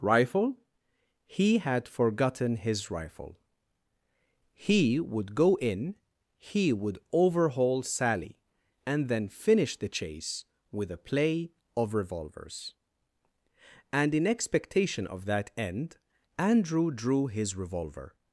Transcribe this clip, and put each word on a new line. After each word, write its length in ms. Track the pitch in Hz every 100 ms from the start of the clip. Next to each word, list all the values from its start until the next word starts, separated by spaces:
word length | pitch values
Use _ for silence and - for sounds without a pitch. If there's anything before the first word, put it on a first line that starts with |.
Rifle? 560 | 98 117 127 190 240 262 _ _ _ _ _ _ _
He 320 | - 202 226
had 280 | 147 123 -
forgotten 680 | - 117 107 131 - 120
his 340 | 117 107 104 -
rifle. 480 | 87 80 - 76 82 _ _ _ _ _ _ _ _ _ _ _
He 480 | _ - 208 131 135
would 360 | - 110 101
go 200 | 107 175
in, 400 | 190 120 95 156 208 _ _ _ _
he 360 | - 208 180
would 240 | 107 104 95 _
overhaul 720 | 165 185 170 165 127 127 131
Sally, 520 | 123 - 123 101 - - _ _ _ _
and 240 | - 147 131
then 200 | 113 104
finish 480 | - - 220 139
the 140 | - 104
chase 560 | - 85 78 - - - _ _
with 180 | 101 95
a 80 | 87
play 540 | - 143 156 160 170 _ _
of 180 | - 113
revolvers. 800 | 110 92 85 78 - - - - _ _ _ _ _ _ _ _ _ - - _
And 240 | 135 147
in 100 | 151
expectation 800 | 175 240 - 160 - 190 196 -
of 200 | 92 92
that 260 | 98 104 101 -
end, 400 | 101 95 165 - _ _ _ -
Andrew 540 | 190 233 170 160 165
drew 360 | 120 120 139 139
his 300 | 104 101 95
revolver. 580 | 90 90 80 71 67 _ _